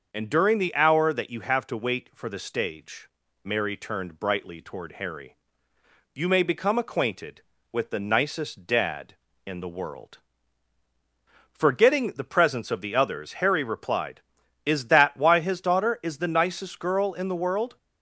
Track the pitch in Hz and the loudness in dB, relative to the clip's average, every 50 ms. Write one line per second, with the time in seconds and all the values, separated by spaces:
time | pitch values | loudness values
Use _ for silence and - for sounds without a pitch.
0 | _ _ - 107 110 107 143 160 185 208 226 214 190 175 - 143 151 156 160 156 | _ _ -8 -8 -6 0 2 2 4 4 2 2 0 -2 0 2 4 6 6 6
1 | 156 160 151 120 107 - 120 113 101 - 131 135 123 - 127 110 110 123 127 123 | 4 2 0 -2 -6 -6 -8 -10 -2 0 0 0 0 -4 -8 -4 -2 -2 -2 -2
2 | _ _ _ - - 113 98 92 - - - 127 107 87 78 78 _ - - - | _ _ _ -10 -8 -8 -8 -8 -10 -6 -4 -2 -2 -2 -4 -10 _ -18 -18 -18
3 | - _ _ _ _ _ _ _ _ 101 104 107 104 104 101 - - - 110 98 | -18 _ _ _ _ _ _ _ _ -4 -2 -2 -2 -2 -6 -8 -8 -8 -6 -6
4 | 92 87 78 80 107 101 101 101 - 92 85 82 - - - 95 85 80 - - | -6 -8 -8 _ 0 0 0 0 -2 -8 -14 -14 -14 -12 -12 -12 -12 -12 -10 -10
5 | 101 90 80 73 69 64 _ _ _ _ _ _ _ _ _ _ _ _ _ _ | -10 -8 -8 -10 -14 -18 _ _ _ _ _ _ _ _ _ _ _ _ _ _
6 | _ _ _ 135 160 185 185 185 180 175 165 - - 196 220 240 240 - - 175 | _ _ _ -6 0 2 2 2 2 0 -2 -2 0 0 0 0 -2 -2 -2 0
7 | 139 117 98 - - 76 - - _ _ _ _ _ _ - 117 110 _ 117 101 | 0 0 -2 -6 -14 -16 -16 -18 _ _ _ _ _ _ -4 -4 -2 _ -4 -4
8 | 98 107 110 117 143 147 - 165 151 - - 98 87 90 120 117 101 85 76 71 | 0 2 2 2 2 0 -4 -6 -8 -8 -10 -16 -4 0 2 2 2 0 -4 -8
9 | 69 - - _ _ _ _ _ _ 98 92 90 92 90 85 90 90 80 71 64 | -12 -18 -20 _ _ _ _ _ _ -10 -8 -8 -8 -8 -6 -6 -6 -6 -8 -12
10 | 53 _ - - _ _ _ _ _ _ _ _ _ _ _ _ _ _ _ _ | -16 _ -20 -20 _ _ _ _ _ _ _ _ _ _ _ _ _ _ _ _
11 | _ _ _ _ _ _ _ _ _ _ _ _ - 147 127 - 214 254 294 285 | _ _ _ _ _ _ _ _ _ _ _ _ 2 2 6 6 6 6 6 4
12 | 254 185 - - 127 _ - 180 170 156 135 120 104 - 120 98 95 104 101 127 | -2 -4 -4 -6 -10 _ 4 4 4 4 4 -4 -4 -4 -6 -4 -4 0 2 2
13 | 139 104 85 73 76 - - - 180 196 190 165 139 113 107 - - - 117 92 | 2 2 0 -10 -10 -12 -6 -2 0 2 2 0 -2 -4 -6 -6 -2 -2 -2 -2
14 | 78 71 - - _ _ _ _ _ _ _ _ _ 143 156 143 123 113 165 151 | -2 -4 -10 -16 _ _ _ _ _ _ _ _ _ -2 -2 -2 2 6 8 8
15 | 143 147 - 131 139 160 170 170 160 185 185 180 - 180 180 190 196 233 226 - | 8 6 4 2 4 6 6 4 4 -2 -4 -2 0 2 2 2 2 0 -4 -2
16 | - 165 151 135 170 170 160 165 170 185 170 - 196 180 - _ - 180 190 196 | -6 -8 -4 -4 -4 0 2 2 0 0 -2 -8 -10 -12 -10 _ -4 -2 0 0
17 | 202 202 180 - 190 190 185 170 175 180 185 208 226 254 - _ _ _ _ _ | 0 -2 -2 -6 -4 -4 -4 -2 -2 -2 -2 -2 -4 -6 -8 _ _ _ _ _